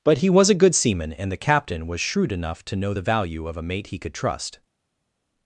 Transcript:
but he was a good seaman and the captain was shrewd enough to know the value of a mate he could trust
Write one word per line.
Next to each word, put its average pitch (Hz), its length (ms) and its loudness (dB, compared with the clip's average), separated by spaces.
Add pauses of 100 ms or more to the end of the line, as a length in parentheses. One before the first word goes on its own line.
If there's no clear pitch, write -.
but 151 160 4
he 190 100 2
was 190 200 6
a 214 60 6
good 180 180 6
seaman 82 400 0
and 95 180 -4
the 92 60 -6
captain 113 480 -2
was 85 160 -6
shrewd 185 300 -2
enough 85 340 -6
to - 100 -6
know 98 180 -2
the 101 100 -4
value 87 460 -2
of 82 100 -8
a 82 60 -8
mate 90 260 -6
he 92 100 -10
could - 160 -10
trust - 440 -6 (880)